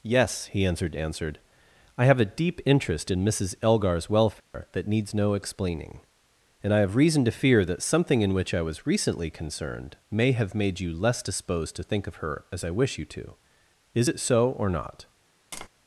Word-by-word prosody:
"Yes," 120 +1 +2
he 100 -2 0
answered 90 -4 -2
answered. 80 0 -6 0.6
"I 125 - +2
have 135 -1 +7
a 115 - +5
deep 165 - -3
interest 125 - +2
in 95 -1 0
Missus 100 -3 0
Elgar's 100 -8 +2
welfare 105 -3 0
that - - -5
needs 105 -1 -1
no 105 -1 +1
explaining 90 -5 -5 0.6
and 105 +1 +1
I 105 - +5
have 100 -1 +2
reason 145 +1 +5
to 115 - +2
fear 120 -5 +5
that 90 0 -5
something 160 -5 +3
in 100 -2 +2
which 95 -1 -1
I 85 - +1
was 80 -1 -6
recently 85 -2 0
concerned 70 -5 -9 0.2
may 120 +5 +3
have 115 -5 -2
made 100 -4 -1
you 85 -3 -5
less 115 +8 0
disposed 90 -4 -4
to 90 - -8
think 100 0 -3
of - - -11
her - - -7
as - - -7
I 85 - -4
wish 130 +7 0
you 80 - -8
to. - - -14 0.6
Is 120 +1 +2
it - - 0
so 125 +1 +3
or 105 - -2
not?" 80 -7 -6
100 Hz, 195 wpm, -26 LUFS, 85-115 Hz, 0.6 s, have